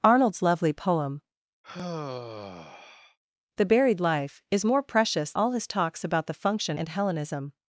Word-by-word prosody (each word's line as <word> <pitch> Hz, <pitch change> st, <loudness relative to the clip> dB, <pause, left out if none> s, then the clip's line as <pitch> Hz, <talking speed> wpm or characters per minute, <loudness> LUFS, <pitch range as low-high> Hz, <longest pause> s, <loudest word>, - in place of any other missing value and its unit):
Arnold's 235 Hz, -2 st, +6 dB
lovely 170 Hz, -3 st, +2 dB
poem,. 150 Hz, -5 st, -2 dB, 2.4 s
"The 210 Hz, -, +3 dB
Buried 225 Hz, -1 st, +4 dB
Life," 150 Hz, -5 st, -1 dB
is 200 Hz, +1 st, +1 dB
more 265 Hz, +5 st, +4 dB
precious 220 Hz, -, +1 dB
all 215 Hz, +4 st, +2 dB
his 240 Hz, -3 st, -3 dB
talks 170 Hz, -4 st, -2 dB
about 165 Hz, -3 st, -1 dB
the 160 Hz, -, -8 dB
Function 200 Hz, -6 st, -1 dB
and 160 Hz, +2 st, -5 dB
Hellenism. 155 Hz, -6 st, -4 dB
180 Hz, 135 wpm, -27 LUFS, 160-215 Hz, 2.4 s, Arnold's